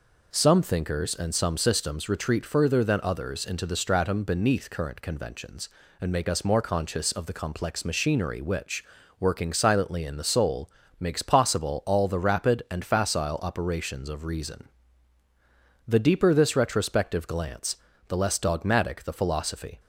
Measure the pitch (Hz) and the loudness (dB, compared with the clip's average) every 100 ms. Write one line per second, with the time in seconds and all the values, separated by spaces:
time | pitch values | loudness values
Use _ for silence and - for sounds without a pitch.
0 | _ _ _ - 147 180 - 87 78 76 | _ _ _ 2 6 6 4 -2 0 -2
1 | 85 - 85 - 90 80 - - - 76 | -4 -4 -4 0 0 2 2 2 -2 -6
2 | - 98 - 117 - 147 147 131 107 101 | -4 -2 0 0 0 2 4 4 2 0
3 | 95 85 65 67 - 90 87 87 - 90 | 0 -4 -6 -8 -6 -4 -2 -4 0 2
4 | 85 101 101 87 113 123 - - 78 62 | 2 -2 0 0 2 0 -4 -6 -6 -6
5 | - 76 60 60 - - - - - _ | -8 -8 -10 -12 -14 -14 -14 -16 -20 _
6 | 95 87 82 85 101 110 - 87 80 82 | -2 -2 0 0 2 2 2 -2 -2 -4
7 | - - 85 - 80 76 82 - 85 - | -4 -4 -8 -6 -6 -4 -6 -4 -4 0
8 | 156 147 80 60 76 95 - - - - | 2 2 0 -4 -4 -4 -4 -10 -10 -20
9 | - _ 92 90 85 - 113 104 92 87 | -20 _ 0 2 -2 2 4 4 2 -4
10 | 76 73 76 123 95 64 69 _ _ _ | -6 -6 0 2 2 0 -8 _ _ _
11 | 87 80 - 135 123 90 76 71 - 101 | -6 -6 4 4 4 0 -2 -4 2 2
12 | 98 92 98 101 123 120 - 90 - 110 | 2 2 0 2 2 0 -2 -8 0 0
13 | 104 85 76 80 90 - 87 82 - 67 | 2 0 -2 -4 -4 -4 -2 -2 -4 -8
14 | 67 73 80 80 76 - - _ _ _ | -8 -8 -4 -4 -6 -12 -18 _ _ _
15 | _ _ _ _ _ _ _ _ - 113 | _ _ _ _ _ _ _ _ 2 4
16 | 117 185 185 151 147 135 113 107 - 107 | 4 4 6 6 4 4 2 0 2 0
17 | - 87 - 85 78 62 - - _ _ | 2 -2 -2 -4 -4 -6 -8 -8 _ _
18 | _ 90 95 - - 82 98 117 82 - | _ 0 0 2 0 0 2 2 2 -6
19 | - - 90 78 - - - - | -10 -2 0 0 -4 -8 -14 -14